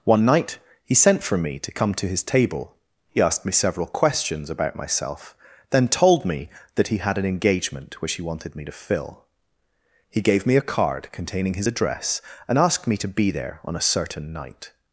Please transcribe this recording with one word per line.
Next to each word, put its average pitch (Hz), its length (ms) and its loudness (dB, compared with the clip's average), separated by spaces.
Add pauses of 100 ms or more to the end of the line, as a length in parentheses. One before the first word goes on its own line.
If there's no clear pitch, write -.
One 110 220 6
night - 320 2 (260)
he - 120 -2
sent 196 260 6
for - 160 0
me 73 220 -2
to - 120 -10
come 104 220 0
to - 140 -4
his 92 160 -2
table; 90 520 0 (360)
he - 100 2
asked - 240 2
me 95 60 -2
several 90 340 0
questions 80 640 -2
about 78 260 -4
myself; - 600 -6 (340)
then 131 180 4
told 175 380 4
me 78 240 -4 (240)
that - 140 2
he 110 100 0
had 98 220 -2
an 95 60 -2
engagement 92 760 -2
which 80 120 -4
he 87 100 -8
wanted 80 320 -8
me 73 100 -12
to 78 60 -10
fill. - 540 -6 (840)
He - 100 -2
gave 101 280 2
me 127 80 4
a 135 120 2
card 71 440 -2
containing 92 420 -4
his 98 140 -4
address 104 560 -2 (260)
and 123 100 0
asked 165 300 0
me 113 80 2
to 101 140 -6
be 98 220 0
there 71 340 -8
on 85 100 -6
a 82 60 -6
certain 78 500 -4
night. 76 400 -14 (220)